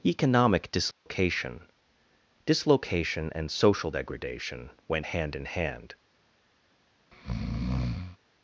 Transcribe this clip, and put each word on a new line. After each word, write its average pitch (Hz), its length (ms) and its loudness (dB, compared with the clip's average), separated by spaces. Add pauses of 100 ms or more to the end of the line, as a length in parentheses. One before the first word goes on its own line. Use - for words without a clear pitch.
Economic 123 680 4
dislocation - 880 -2 (880)
dislocation 95 880 2
and 78 160 -4
social 101 400 4
degradation 64 800 -8 (160)
went 80 200 -2
hand 78 300 -4
in 71 120 -8
hand. 69 500 -6 (2500)